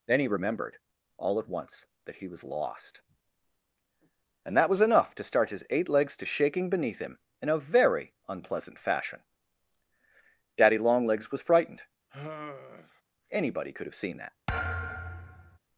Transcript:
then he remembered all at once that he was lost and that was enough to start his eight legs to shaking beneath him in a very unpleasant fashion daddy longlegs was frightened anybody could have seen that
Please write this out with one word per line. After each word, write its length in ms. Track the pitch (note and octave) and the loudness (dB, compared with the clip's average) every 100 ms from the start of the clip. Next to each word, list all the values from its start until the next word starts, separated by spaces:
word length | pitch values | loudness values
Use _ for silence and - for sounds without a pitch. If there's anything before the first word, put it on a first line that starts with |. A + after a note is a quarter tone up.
| - | 4
then 120 | C3 | 2
he 80 | C3 | 4
remembered 500 | G2 G2 A2+ A#1 - _ _ _ - | 0 0 -2 -8 -10 _ _ _ -6
all 220 | F#2 G#2 | -2 -2
at 80 | A2 | -2
once 380 | F2 - - - _ | -6 -6 -14 -14 _
that 120 | - - | -18 -12
he 100 | F#2 | -12
was 160 | E2+ | -12
lost 580 | C2+ D2 C#2 - - - _ _ _ _ _ _ _ _ _ _ _ _ _ _ | -8 -6 -6 -8 -16 -18 _ _ _ _ _ _ _ _ _ _ _ _ _ _
and 120 | - A2 | 0 2
that 120 | D3 | 4
was 120 | F#3+ | 4
enough 320 | A3 G#3 - | 6 6 4
to 80 | - | -6
start 280 | G2+ B2+ G#2+ | -2 0 0
his 120 | G2+ - | -2 -2
eight 180 | C#3 F3+ | -2 2
legs 300 | C#3+ D3+ - | 2 2 -4
to 80 | |
shaking 440 | - - D3 F3+ F#3 | -6 0 0 0 -2
beneath 300 | F#3 C3 G2 | -2 -2 -4
him 200 | - - _ _ | -10 -12 _ _
in 80 | C#3+ | -4
a 100 | D#3 | -4
very 540 | C#3 A#3+ F#3 E2 - _ - | 2 4 4 2 -4 _ -10
unpleasant 520 | F#2 E2 F2 - - | -10 -6 -6 -6 -8
fashion 440 | - D2+ - - _ _ _ _ _ _ _ _ _ _ _ _ _ - | -2 -2 -2 -10 _ _ _ _ _ _ _ _ _ _ _ _ _ 6
daddy 220 | A2 A2 | 6 6
longlegs 520 | A#2 B2 A2+ A2 - | 4 2 2 0 -2
was 100 | C3+ | -8
frightened 420 | - E3+ - - - _ _ C#3 D3+ D#3 D3+ C3+ C3 - D#3 _ _ _ _ | 4 4 4 -12 -20 _ _ -14 -12 -10 -12 -14 -18 -20 -20 _ _ _ _
anybody 400 | G#3 C#3+ E2+ C#2 | -2 -2 -4 -8
could 160 | - - | -8 -8
have 80 | |
seen 240 | - G2 B1+ | -6 -6 -8
that 140 | - _ - - F2 F2 - - F2 - - - - _ _ | -16 _ -6 -4 -4 -4 -8 -10 -12 -14 -16 -20 -20 _ _